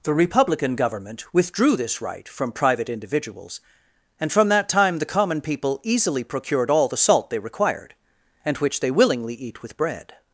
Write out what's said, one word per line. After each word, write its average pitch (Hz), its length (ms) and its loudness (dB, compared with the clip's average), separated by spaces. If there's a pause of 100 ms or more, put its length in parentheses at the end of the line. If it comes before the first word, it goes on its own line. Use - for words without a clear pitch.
The 151 100 0
republican 170 600 2
government 113 560 -4
withdrew 196 440 2
this 120 260 -6
right 95 260 -8
from 123 240 -4
private 120 380 0
individuals, 107 680 -6 (600)
and 156 120 -4
from 208 180 4
that 202 180 2
time 185 300 2
the 156 80 -2
common 180 360 0
people 139 420 -4
easily 202 400 0
procured 131 480 -2
all 147 160 4
the 123 100 -4
salt - 320 4
they 117 80 -4
required, - 560 -4 (500)
and 151 140 -2
which 143 220 0
they 131 100 0
willingly 131 460 2
eat 120 260 -12
with - 160 -14
bread. 143 380 -6 (200)